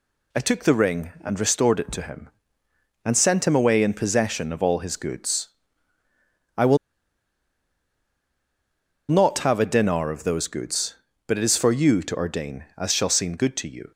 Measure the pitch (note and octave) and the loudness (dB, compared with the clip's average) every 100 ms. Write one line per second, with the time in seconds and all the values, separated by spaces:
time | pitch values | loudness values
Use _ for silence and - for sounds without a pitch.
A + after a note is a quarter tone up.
0 | _ _ _ - - B3 - A#2+ G2+ F2 | _ _ _ -6 -2 0 2 4 2 0
1 | E2 - - G2 G#2+ - B2 G2+ - - | -8 -12 -8 -4 -2 2 2 2 -2 -8
2 | D2+ C2+ D2+ _ _ _ _ _ _ _ | -10 -14 -18 _ _ _ _ _ _ _
3 | A2 A#2 F#3+ F3+ F3 D3 A#2+ A2+ G#2+ G#2 | -2 2 2 2 2 4 4 4 2 0
4 | G#2+ A2+ A2 - D#2+ E2 F2+ E2+ F2+ - | 0 0 0 -4 -6 -2 0 0 -4 -8
5 | D2 B1+ - - - _ _ _ _ _ | -8 -8 -6 -6 -6 _ _ _ _ _
6 | _ _ _ _ _ - B2+ C#3 _ _ | _ _ _ _ _ 0 4 4 _ _
7 | _ _ _ _ _ _ _ _ _ _ | _ _ _ _ _ _ _ _ _ _
8 | _ _ _ _ _ _ _ _ _ _ | _ _ _ _ _ _ _ _ _ _
9 | - E3+ F#3+ - C#3 G#2+ G#2+ A#2 G2+ E2+ | 0 4 4 2 0 2 4 4 2 0
10 | D#2 D#2 F#2 E2 - - B1 - - - | -2 -4 -2 -2 -4 -8 -6 -6 -6 -10
11 | _ _ - G#2+ A2 - A#2+ A#2+ D#3 G#2 | _ _ -6 -2 0 2 2 2 2 2
12 | F2 - F2 E2 D2 C#2 - - F#2+ - | -2 -4 -4 -4 -8 -10 -16 -10 -4 -2
13 | - - F#2 E2+ C3 - D#2 B1 - | 0 0 -2 -2 -2 -2 -12 -14 -16